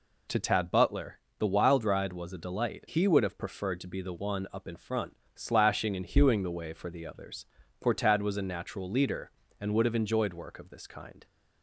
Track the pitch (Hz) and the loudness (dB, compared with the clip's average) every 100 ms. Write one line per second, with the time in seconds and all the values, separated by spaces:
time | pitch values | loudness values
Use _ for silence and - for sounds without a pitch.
0 | _ _ - 110 - 92 90 113 123 101 | _ _ -4 -4 2 0 2 2 2 0
1 | 80 - _ _ 107 101 117 135 110 98 | -8 -14 _ _ 0 4 4 4 2 0
2 | 98 90 87 90 90 92 117 82 - 160 | 0 -6 -8 -8 -6 -4 -4 -6 -4 0
3 | 196 151 104 - 98 - 101 87 90 95 | 4 4 4 -4 -10 -4 -4 -4 -6 -6
4 | 92 87 101 98 95 95 - 87 - 127 | -6 -6 -4 -4 -4 -8 -10 -14 -6 -4
5 | - _ _ - - 117 107 104 110 95 | -4 _ _ -14 0 4 4 2 -2 -4
6 | 92 143 143 110 92 85 80 80 90 85 | 2 6 6 6 0 -4 -6 -8 -10 -8
7 | 80 - 82 - - _ - _ 123 107 | -10 -12 -14 -14 -16 _ -20 _ -2 2
8 | 117 104 104 101 95 87 - 101 92 117 | 4 4 2 -2 -4 -6 -6 -8 -2 0
9 | 135 82 - _ _ _ 104 107 113 113 | 0 -2 -8 _ _ _ 0 2 2 2
10 | 107 110 104 87 78 - 90 - - - | 0 0 0 -4 -12 -14 -16 -16 -14 -14
11 | - - - _ _ _ | -14 -18 -20 _ _ _